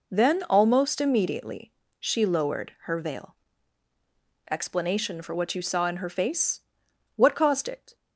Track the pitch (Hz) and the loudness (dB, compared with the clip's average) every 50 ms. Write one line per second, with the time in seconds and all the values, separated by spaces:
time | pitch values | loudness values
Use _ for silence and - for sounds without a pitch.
0 | _ _ 185 190 226 277 330 381 - - - 202 214 220 240 262 277 269 - - | _ _ 2 4 4 4 4 0 0 4 4 6 6 6 4 4 2 2 -2 -2
1 | 294 285 262 220 185 160 143 - - 110 - - - _ _ _ _ _ _ _ | 0 2 2 2 0 0 -4 -6 -6 -8 -10 -10 -12 _ _ _ _ _ _ _
2 | - - - 226 220 190 175 160 147 143 - - 101 - - _ - - 165 165 | -6 -4 0 0 2 2 2 2 0 0 -2 -4 -6 -8 -12 _ -6 -6 -6 -4
3 | 156 160 135 - - - _ _ _ _ _ _ _ _ _ _ _ _ _ _ | -4 -6 -8 -8 -12 -14 _ _ _ _ _ _ _ _ _ _ _ _ _ _
4 | _ _ _ _ _ _ _ _ _ - 156 160 - - - 180 170 170 196 214 | _ _ _ _ _ _ _ _ _ -8 -6 -6 -6 -4 -4 -2 -2 0 -2 -2
5 | - - 175 165 160 - 165 175 175 170 - 180 175 - - 175 175 175 175 180 | -4 -6 -8 -10 -8 -6 -4 -4 -4 -4 -4 -6 -6 -2 -2 -2 -2 -2 -2 -4
6 | 190 175 - - 180 247 349 - - - - - _ _ _ _ _ _ _ _ | -8 -6 -2 -2 -2 -2 -2 -2 -2 -4 -4 -6 _ _ _ _ _ _ _ _
7 | _ _ _ - 220 285 - - 320 294 285 269 - - - - _ - _ _ | _ _ _ 4 4 4 6 4 2 2 2 0 -2 -8 -10 -10 _ -20 _ _
8 | _ _ _ | _ _ _